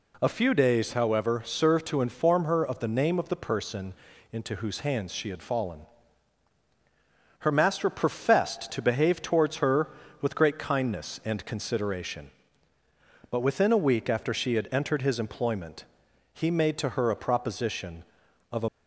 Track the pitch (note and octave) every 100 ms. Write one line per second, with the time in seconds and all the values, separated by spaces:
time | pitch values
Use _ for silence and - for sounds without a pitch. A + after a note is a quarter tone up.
0 | _ - C3 - B3+ F#3+ C3 A#2 A2 B2
1 | A#2 G#2+ G#2+ A#2 A2+ - D#3+ D#3+ D#3+ D3
2 | B2 - E3 F3+ D#3 E3 C#3 B2 A2+ A#2
3 | D3+ F3+ - F3+ - G#2+ - G2+ F#2 -
4 | - - _ A#2 - G2+ A2 - D3 B2
5 | F2+ - G#2 F2+ - A#2+ F#2+ D#2+ D2+ _
6 | _ _ _ _ _ _ _ _ _ _
7 | _ _ _ _ D#3 C#3+ F3+ - G3 -
8 | D#3 - - G3 G2+ - - - A#2+ B2
9 | D#3 F3 - E3 D3+ - C3+ C#3 D#3+ -
10 | - - C#3 - D#3 D3 - C#3 C3 F#2
11 | - - A2 G#2 - G#2+ - A2+ G#2 F#2
12 | F2+ E2 C#2+ _ _ _ _ _ _ _
13 | _ _ - B2 C3 - G3+ A3+ D3 A#2
14 | A2+ A2+ - A2+ B2+ A2+ G#2 C3 D3 D3
15 | C3+ A#2 A2 - A#2+ G#2 E2 - - _
16 | _ _ _ - D#3+ E3+ D#3 D3+ C3+ -
17 | A#2+ G2+ - B2 A#2 G2+ A2+ - F2+ E2+
18 | - _ _ _ _ A#2 A2 _